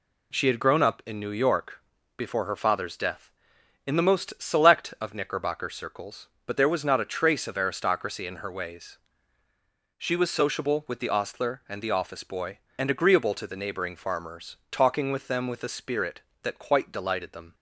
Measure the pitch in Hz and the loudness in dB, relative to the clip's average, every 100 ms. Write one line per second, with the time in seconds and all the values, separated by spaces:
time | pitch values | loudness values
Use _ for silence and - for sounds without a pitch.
0 | _ _ _ - 135 117 135 151 131 - | _ _ _ 0 2 4 4 6 4 0
1 | - 107 104 104 127 90 - - _ _ | -10 -6 -4 0 2 2 -2 -20 _ _
2 | _ - 117 117 95 101 110 101 90 - | _ -8 -4 -2 -2 0 2 2 -2 -4
3 | 95 87 _ _ _ _ _ _ - 156 | -4 -4 _ _ _ _ _ _ -2 2
4 | 180 190 - - - 156 160 160 - - | 4 2 -2 -12 -2 6 8 8 0 -10
5 | 110 107 95 95 87 85 90 - 82 - | -8 -6 -6 -4 -4 -4 -8 -8 -12 -10
6 | 95 - - _ - 123 143 165 143 127 | -14 -14 -20 _ -6 2 2 2 0 0
7 | 104 - 160 147 - 98 95 - 98 90 | 0 0 2 0 -4 -2 -2 -2 -2 -2
8 | 101 - 90 90 101 92 85 87 - - | -4 -8 -10 -8 -8 -8 -8 -10 -18 -20
9 | _ _ _ _ _ _ _ _ _ _ | _ _ _ _ _ _ _ _ _ _
10 | - 175 175 - 143 - 143 151 151 120 | -2 0 2 2 2 2 0 -2 -2 -6
11 | 117 104 101 - 123 127 - 101 110 98 | 0 0 -2 -4 -4 -4 -10 -8 0 0
12 | 90 92 - 92 90 98 _ - 131 135 | -2 -10 -8 -6 -6 -8 _ -4 -2 2
13 | 180 180 113 98 104 95 101 92 90 87 | 6 6 4 -4 -6 -6 -6 -4 -6 -4
14 | 95 87 85 85 - - _ - 131 143 | -4 -4 -6 -14 -16 -18 _ 4 4 4
15 | 135 135 - 127 127 120 127 - - 117 | -2 -2 -2 -2 -2 -4 -6 -8 -4 -2
16 | 87 - _ _ 113 - - 139 - 107 | -2 -4 _ _ -8 -8 2 2 2 -4
17 | 95 92 87 85 85 _ | -2 -2 -4 -14 -16 _